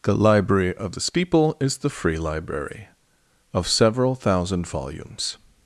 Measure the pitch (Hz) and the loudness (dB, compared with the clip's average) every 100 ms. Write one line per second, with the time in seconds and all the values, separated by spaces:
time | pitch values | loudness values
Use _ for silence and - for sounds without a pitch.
0 | - 104 107 107 90 98 90 - 107 - | 0 4 6 6 4 2 2 -2 -8 -6
1 | - 175 180 165 156 - 135 - 147 - | -4 -2 2 4 2 0 -4 -2 -6 -2
2 | 85 80 80 80 82 73 69 - 104 _ | -2 0 -4 -4 -6 -8 -8 -12 -18 _
3 | _ _ _ _ _ 95 87 - 113 117 | _ _ _ _ _ -4 -2 4 4 4
4 | 127 127 107 92 90 92 82 78 67 - | 0 0 0 0 0 -4 -4 -6 -8 -12
5 | - - - - _ _ | -14 -10 -10 -10 _ _